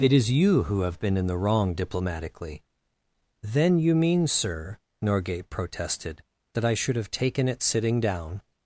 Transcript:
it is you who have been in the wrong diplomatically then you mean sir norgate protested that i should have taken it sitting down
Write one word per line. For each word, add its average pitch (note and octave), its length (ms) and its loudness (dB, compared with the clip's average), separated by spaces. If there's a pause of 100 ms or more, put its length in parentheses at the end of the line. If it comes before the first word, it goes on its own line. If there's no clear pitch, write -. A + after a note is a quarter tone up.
it C3+ 100 4
is B2 200 4
you D#3+ 320 4
who F#2+ 180 0
have F2+ 180 -2
been G2 160 0
in F#2 120 0
the F2+ 100 -2
wrong G2+ 380 2
diplomatically E2+ 880 -6 (800)
then D3+ 340 2
you E3 160 4
mean E3 320 4
sir F2+ 540 -4 (200)
norgate F#2+ 520 -2
protested - 720 -8 (320)
that A2+ 100 0
i A#2 80 2
should A#2 220 -2
have A2 160 -4
taken C3 360 -2
it B2+ 140 -4
sitting A#2 380 0
down F#2 420 -4 (240)